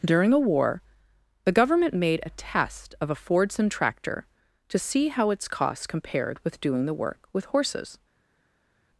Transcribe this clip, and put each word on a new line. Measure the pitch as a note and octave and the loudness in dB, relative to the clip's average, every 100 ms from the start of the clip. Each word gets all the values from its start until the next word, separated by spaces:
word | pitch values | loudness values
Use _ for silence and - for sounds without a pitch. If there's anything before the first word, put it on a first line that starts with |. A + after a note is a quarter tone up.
During | E3 E3 G3+ | 4 4 6
a | C#4+ | 4
war | B3+ C#3+ A#2+ - _ _ _ _ _ _ | 4 2 2 -2 _ _ _ _ _ _
the | - | 2
Government | F#3 B3+ E4+ E4+ | 4 4 4 2
made | F3+ E3+ D#3+ | 0 0 0
a | - | -4
test | - - F3+ C#3 - - - | -12 -4 -2 -2 -4 -20 -8
of | D3+ | -4
a | |
Fordson | D3 - F3+ G3+ - G#3 | -4 0 2 2 0 -2
tractor | - B2 - - - - _ _ _ _ | 0 -2 -2 -8 -8 -12 _ _ _ _
to | G3+ | -6
see | - C4+ D4+ | -2 0 0
how | C4+ G#3+ | 0 0
its | G3+ - | 0 -6
costs | - C3+ B2+ - | -2 -2 -2 -6
compared | D#3+ - D3 - C3+ | -6 -4 -4 -4 -6
with | E3 - | -8 -4
doing | C#3+ B2+ | -2 -2
the | C#3 | -2
work | D3+ - - _ | -4 -6 -8 _
with | F#3+ | -6
horses. | - C#4 C#4 - - - _ _ _ _ _ _ _ _ _ | -2 -2 -2 -6 -10 -18 _ _ _ _ _ _ _ _ _